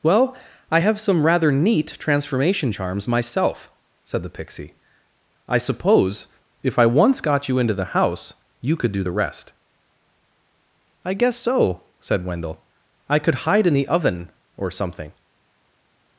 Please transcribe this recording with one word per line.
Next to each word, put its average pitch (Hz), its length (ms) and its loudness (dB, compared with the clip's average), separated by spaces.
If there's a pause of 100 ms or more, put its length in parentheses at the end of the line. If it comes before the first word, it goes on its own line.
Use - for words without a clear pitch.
"Well, 226 320 2 (340)
I 165 100 2
have 196 220 2
some 170 260 2
rather 165 260 4
neat 156 480 0
transformation 143 720 0
charms, 98 360 -4
myself," 120 640 -2 (320)
said - 200 -6
the 87 60 -10
Pixie. - 460 -12 (720)
"I 123 100 0
suppose 117 680 2 (360)
if 131 140 0
I 120 80 6
once 160 360 4
got 143 260 -2
you 127 100 0
into 117 160 2
the 95 220 -4
house, 110 380 -2 (260)
you 147 160 -2
could 117 160 -2
do 98 120 -2
the 90 100 -2
rest." 90 420 -4 (1500)
"I 190 80 -4
guess 240 240 0
so," 143 460 0 (160)
said 92 260 -2
Wendell. 85 400 -6 (440)
"I 151 100 2
could 147 260 -2
hide 190 220 2
in 151 80 4
the 139 140 0
oven 110 440 -2 (260)
or 92 140 -4
something." 85 420 -6 (1080)